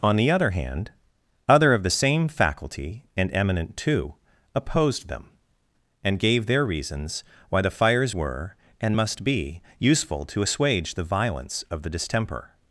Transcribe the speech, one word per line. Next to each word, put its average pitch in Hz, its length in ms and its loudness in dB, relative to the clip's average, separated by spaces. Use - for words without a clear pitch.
On 104 120 4
the 117 160 4
other 175 200 2
hand, 76 400 -4
other 147 260 8
of 104 100 2
the 92 60 2
same 151 380 2
faculty, 82 760 -2
and 92 180 0
eminent 92 440 0
too, 90 380 -2
opposed - 520 0
them, - 220 -12
and 98 160 0
gave 113 260 2
their 139 200 0
reasons 76 580 -6
why 95 120 0
the 95 80 0
fires 117 460 0
were, 76 420 -6
and 110 180 0
must 110 280 -2
be, 90 380 -4
useful 113 460 2
to 101 180 -4
assuage 104 520 -2
the 92 80 -4
violence 92 680 -4
of 76 120 -6
the 80 60 -6
distemper. 85 640 -4